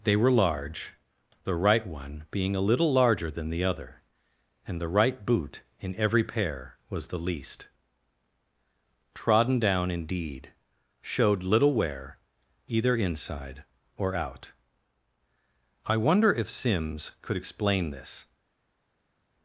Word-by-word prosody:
They 105 -1 +4
were 120 +5 +5
large, 80 - 0 0.5
the 95 - -2
right 105 +6 +4
one 75 -3 -11
being 100 0 -1
a 95 +1 0
little 145 +8 +4
larger 115 -10 +4
than 80 +1 -6
the 85 +2 -2
other, 95 -1 -4 0.6
and 85 - -6
the 85 - -2
right 105 +6 +2
boot 100 -10 -1 0.2
in 95 -1 -6
every 110 +3 +3
pair 75 - -4
was - - -5
the 90 - -5
least 85 -4 -6 1.5
trodden 115 +3 +3
down 95 -5 +2
indeed, 80 -5 -6 0.5
showed 100 -3 +1
little 110 +10 +4
wear 70 - -3 0.5
either 120 +2 +2
inside 75 - -4 0.3
or 95 0 -2
out. 80 -7 -6 1.3
I 110 +1 +2
wonder 185 - +5
if - - -3
Sims 80 -10 -2
could - - -4
explain 95 -5 -1
this?" 65 -2 -11
95 Hz, 125 wpm, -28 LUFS, 80-110 Hz, 1.5 s, were